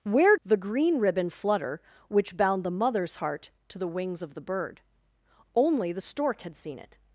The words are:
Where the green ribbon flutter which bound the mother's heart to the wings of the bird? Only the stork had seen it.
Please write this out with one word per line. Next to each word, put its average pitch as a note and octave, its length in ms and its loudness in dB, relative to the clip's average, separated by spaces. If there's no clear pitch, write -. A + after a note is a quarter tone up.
Where D#4+ 400 6
the G3+ 120 4
green C4 420 0
ribbon F#3 320 2
flutter E3+ 500 -2
which G3+ 280 0
bound F#3+ 280 2
the F3+ 80 -2
mother's G3+ 440 0
heart - 360 -6
to - 100 -16
the F3+ 80 -2
wings F3+ 380 -4
of D3 100 -12
the D#3 60 -12
bird? F3+ 400 -6
Only B3 380 2
the F3+ 100 -6
stork C#4+ 420 -4
had E3+ 140 -14
seen C#3 240 -12
it. - 180 -20